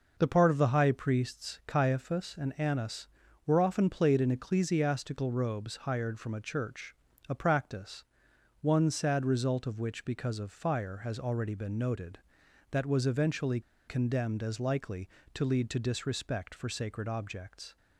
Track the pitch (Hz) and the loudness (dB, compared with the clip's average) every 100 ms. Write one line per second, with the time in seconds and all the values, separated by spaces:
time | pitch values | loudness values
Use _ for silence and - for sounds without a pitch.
0 | _ _ 160 175 170 143 139 147 143 131 | _ _ 2 6 6 6 4 6 4 2
1 | - 127 123 - - - - 151 131 131 | 2 2 0 -6 -14 -12 -2 2 2 0
2 | - 170 - - 139 143 151 139 113 - | -2 -6 -6 -6 -6 -2 -2 0 -4 -8
3 | - _ _ _ - 160 185 196 190 - | -14 _ _ _ 2 4 4 4 2 4
4 | 160 135 127 127 - 190 180 165 147 139 | 6 6 4 2 2 2 2 2 2 0
5 | - 135 135 123 120 107 110 - - 123 | -4 -4 -2 0 0 -2 -6 -8 -4 -2
6 | 117 110 117 107 - 151 110 - - _ | -2 -6 -6 -6 -4 -4 -6 -10 -16 _
7 | _ _ - 131 175 151 - 101 98 - | _ _ -8 -2 2 2 0 -12 -10 -18
8 | _ _ _ _ _ _ 147 156 160 - | _ _ _ _ _ _ 2 4 4 2
9 | 151 143 131 127 131 127 131 110 117 - | 0 2 2 2 2 -2 -4 -4 -6 -6
10 | - 120 127 107 101 - 170 139 98 98 | -6 -4 -4 -4 -8 -6 -2 -2 -4 -6
11 | 117 110 127 117 107 101 104 104 123 113 | -8 -4 -2 -2 -2 -4 -4 -2 0 -2
12 | 87 95 _ _ _ _ _ 135 139 139 | -6 -14 _ _ _ _ _ -4 2 2
13 | 131 123 156 - 139 120 - _ - 127 | 2 2 0 0 -2 -2 -6 _ -6 -2
14 | 123 127 117 110 110 110 127 139 - 92 | 0 0 0 -2 -4 -2 -2 -2 -4 -8
15 | 95 - _ - 135 131 117 123 120 120 | -10 -16 _ -4 0 2 0 -2 -2 -2
16 | - 123 - 113 - - 123 - 110 107 | -4 -6 -4 -6 -6 -10 -8 -6 -6 -6
17 | 107 113 101 95 95 - - _ _ | -6 -6 -6 -12 -14 -16 -18 _ _